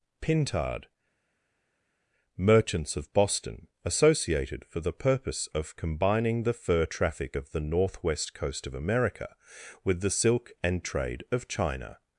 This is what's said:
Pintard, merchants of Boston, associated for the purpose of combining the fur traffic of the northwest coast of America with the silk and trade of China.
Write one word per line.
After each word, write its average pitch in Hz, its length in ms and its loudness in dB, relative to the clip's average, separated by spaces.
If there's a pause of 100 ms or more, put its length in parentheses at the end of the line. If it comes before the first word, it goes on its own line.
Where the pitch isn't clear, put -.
(180)
Pintard, 85 680 0 (1500)
merchants 95 600 4
of - 180 -8
Boston, - 540 2 (160)
associated 78 840 0
for - 140 -8
the 80 140 -2
purpose - 600 -2
of 78 220 -4
combining 107 680 0
the 117 100 0
fur 82 320 2
traffic 80 520 -4
of 69 160 -6
the 76 100 -2
northwest 82 720 -2
coast - 340 -6
of 65 80 -8
America 101 600 -2 (480)
with 90 180 0
the 98 100 0
silk - 420 2 (100)
and 87 220 0
trade 64 500 -4
of 123 160 -2
China. 65 520 -4 (200)